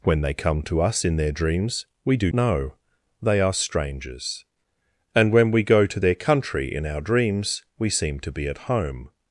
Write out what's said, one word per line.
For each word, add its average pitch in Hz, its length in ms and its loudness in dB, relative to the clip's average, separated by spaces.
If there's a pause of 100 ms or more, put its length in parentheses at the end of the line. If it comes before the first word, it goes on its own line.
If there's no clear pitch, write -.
When 80 180 2
they 71 120 -2
come 76 300 0
to 80 180 -2
us 104 220 0
in 85 120 0
their 76 160 0
dreams 82 540 -2 (200)
we 131 120 2
do 101 160 0
know 101 420 0 (460)
they 104 180 2
are 95 140 2
strangers; 69 920 -6 (680)
and 110 160 6
when 113 220 6
we 113 100 4
go 104 240 6
to 98 140 -4
their 90 160 4
Country 127 580 -2
in 76 120 -4
our 76 160 -6
dreams 104 640 -2 (140)
we 110 120 -2
seem 73 320 -4
to 76 100 -8
be 71 160 -6
at - 220 -8
home. 69 420 -4 (180)